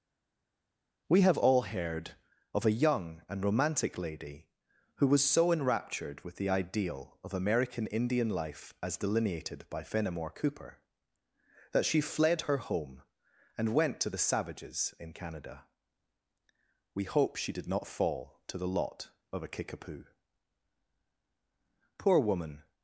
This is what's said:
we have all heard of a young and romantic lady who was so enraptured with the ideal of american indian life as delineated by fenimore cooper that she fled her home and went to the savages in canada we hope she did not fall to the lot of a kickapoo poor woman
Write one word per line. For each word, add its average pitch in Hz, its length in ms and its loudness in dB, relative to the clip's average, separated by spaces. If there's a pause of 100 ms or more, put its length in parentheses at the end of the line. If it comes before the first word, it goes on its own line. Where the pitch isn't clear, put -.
(1080)
we 190 140 6
have 180 160 6
all 123 260 6
heard 87 520 -4 (400)
of 101 100 0
a 110 60 8
young 107 580 2
and 95 140 -4
romantic 127 560 2
lady 78 500 -8 (460)
who 143 140 2
was 139 160 4
so 170 260 4
enraptured 120 720 -2
with 87 140 -10
the 98 120 0
ideal 90 760 -2
of 95 100 -6
american 110 520 0
indian 120 420 0
life 80 520 -4
as 90 180 -6
delineated 98 680 -2
by 80 140 -6
fenimore 87 480 -2
cooper - 480 -4 (920)
that 123 140 4
she 156 160 2
fled 160 400 2
her 143 180 0
home 76 460 -4 (520)
and 113 180 0
went 143 260 2
to - 100 -2
the 92 80 -4
savages - 800 -2
in 82 160 -10
canada 71 520 -10 (1300)
we 98 100 -2
hope - 320 2
she - 160 -6
did 85 160 -6
not 95 180 0
fall 71 640 -2
to 95 100 -10
the 90 100 -2
lot - 440 -2 (200)
of 90 120 -6
a - 40 -10
kickapoo - 580 -10 (1900)
poor 185 200 6
woman 87 460 0 (200)